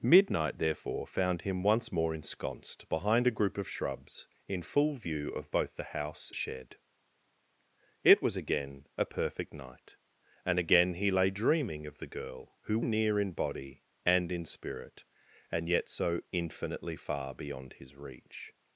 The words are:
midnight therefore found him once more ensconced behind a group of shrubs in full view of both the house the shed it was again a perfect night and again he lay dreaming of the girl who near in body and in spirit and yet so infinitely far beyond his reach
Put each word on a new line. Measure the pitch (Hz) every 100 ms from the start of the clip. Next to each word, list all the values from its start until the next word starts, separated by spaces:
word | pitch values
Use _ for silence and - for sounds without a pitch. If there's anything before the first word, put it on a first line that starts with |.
midnight | 120 180 196 90 78 -
therefore | 80 78 65 67
found | 69 - 92 87
him | 98 92
once | 95 113 -
more | 87 82
ensconced | 80 76 - 73 80 - - -
behind | 78 98 117 123
a | 110
group | 101 -
of | 95
shrubs | - 69 65 65 - - _ -
in | 92
full | 85 143 151
view | 139 82 76 73
of | 76 73
both | 87 76
the | -
house | 76 76 76 76 -
the | -
shed | - 65 64 - _ _ _ _ _ _ _ _ _ _ _ _
it | 156 196
was | 123 95
again | 80 76 69 69 71 -
a |
perfect | 101 - 80 - 87
night | 78 64 64 - - _ _ _ _ -
and | 90
again | 85 87 90
he | 87 101
lay | 92 95
dreaming | 95 117 165 117 76 76
of | -
the | 73
girl | 73 67 64 65 _
who | - 110
near | 113 110 107 104
in | 101
body | 82 76 71 69 67 _ _ -
and | 90 87
in | 90 82
spirit | - 73 64 64 - - _ _ - _
and | 85 85
yet | 85 -
so | - 90 85 -
infinitely | 90 85 - 80 80 85 80
far | - 73 67
beyond | 67 73 67 65
his | - 65 69
reach | 71 64 _ - - _ _